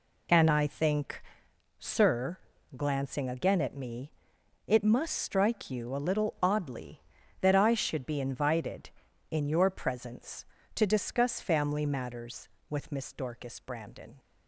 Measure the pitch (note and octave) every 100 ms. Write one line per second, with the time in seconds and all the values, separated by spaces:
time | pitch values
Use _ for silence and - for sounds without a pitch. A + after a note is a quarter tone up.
0 | _ _ - E3+ D#3+ D3+ D3+ - D#3 D3
1 | C#3+ - - - _ _ _ _ - -
2 | G3 A#2+ C3 F#3 - _ _ C3 D3 C#3
3 | C#3 - B2+ B2+ F#3 G3 C#3 C#3 B2+ A#2
4 | C#3+ _ _ _ _ _ - G#3+ G#3+ A#3
5 | E4 - - F#3+ G#3 A#3 - B2+ A#2+ C#3
6 | D3 G3+ G#3+ - F#3 G#3 D3 A#2 D3+ D3
7 | _ _ - - F#3 F#3+ G#3+ A#3 - D#3
8 | C3 D3 C3+ B2+ F#3 G#3 B2 G2+ - -
9 | _ _ _ D#3 D3 D#3+ F#3+ F#3+ - B2+
10 | A#2+ B2 - - - - _ - F#3 G#3
11 | - - B3 - - D#3 D3 D3 D3 C#3
12 | B2 A#2+ A#2+ - - _ _ D3 - C#3+
13 | - - B2+ A#2 - - - A#2+ G#2+ A#2
14 | - C3 _ _